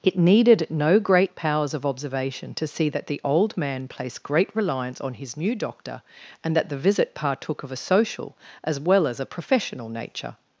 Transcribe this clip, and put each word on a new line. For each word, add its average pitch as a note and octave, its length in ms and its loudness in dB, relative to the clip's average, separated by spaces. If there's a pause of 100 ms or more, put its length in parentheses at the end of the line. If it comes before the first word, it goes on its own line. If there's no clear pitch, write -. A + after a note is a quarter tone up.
It F#3 140 2
needed F#3+ 540 6
no D#3 280 4
great G3 360 4
powers D3+ 400 -2
of C3 100 -6
observation C3 680 -4
to - 100 -4
see D3+ 240 0
that - 160 -4
the C#3+ 180 -6
old E3 320 2
man C#3 320 -4
placed - 360 -10
great D3+ 320 2
reliance C3 440 -2
on C3 140 -6
his A#2+ 240 -12
new F3+ 160 -2
doctor B2 480 -8 (420)
and D#3+ 120 -2
that D#3 140 2
the D3 80 -4
visit F3+ 360 2
partook C#3+ 480 -4
of B2+ 100 -10
a C3 60 -8
social - 580 0 (280)
as C#3+ 160 -2
well F3 260 4
as A#2+ 140 -4
a C3+ 80 -4
professional C3 640 -2
nature. A2+ 480 -8 (240)